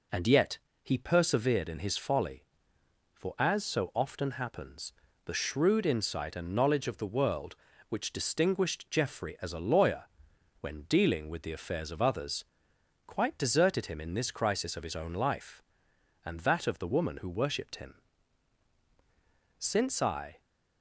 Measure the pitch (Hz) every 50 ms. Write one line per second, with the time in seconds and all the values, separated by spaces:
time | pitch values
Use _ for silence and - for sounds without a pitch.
0 | _ _ - 90 87 110 135 135 107 - - - _ _ _ _ _ - 135 -
1 | - - 170 175 165 - - 120 107 127 120 98 80 80 80 76 95 101 - -
2 | - - 139 135 98 73 65 62 _ _ _ _ _ _ _ _ _ _ _ _
3 | _ _ _ _ - 92 - - 127 160 196 208 196 - - 120 92 - _ 117
4 | 131 - - - 143 139 123 127 127 120 - - 69 67 67 73 - - _ _
5 | _ _ _ _ _ - - - - - - 135 156 185 220 220 196 170 127 110
6 | 101 - - 82 73 80 - 87 87 87 95 113 131 143 151 143 - 131 104 -
7 | 113 95 104 131 143 117 85 73 73 - - _ _ _ _ - - _ - 104
8 | - - - 113 - - - - 160 185 190 185 185 160 - - - _ - -
9 | - 120 - - 80 78 - - - 87 85 82 85 101 143 190 190 120 80 65
10 | - _ _ - - - _ _ _ _ _ _ - 73 76 76 76 - - 180
11 | 208 160 95 80 78 78 82 82 - 82 80 - - - 92 80 80 76 82 80
12 | 113 135 120 87 71 71 - - - _ _ _ _ _ _ _ _ _ _ _
13 | _ - - - 214 302 - - 143 123 113 151 175 190 - 120 - - 82 78
14 | 78 82 87 107 123 - - - 117 107 101 - - - - 85 82 82 - 82
15 | 80 82 85 92 120 143 117 - - - - - _ _ _ _ _ _ _ _
16 | _ _ _ _ _ - 85 82 85 135 165 170 - 120 98 - 92 87 110 156
17 | 175 104 71 - - 92 85 101 131 147 - - - _ - - 67 65 62 _
18 | _ _ _ _ _ _ _ _ _ _ _ _ _ _ _ _ _ _ _ _
19 | _ _ _ _ _ _ _ _ _ _ _ _ - - - 202 254 262 - -
20 | 135 107 82 73 71 73 - - _ _ _ _ _ _ _ _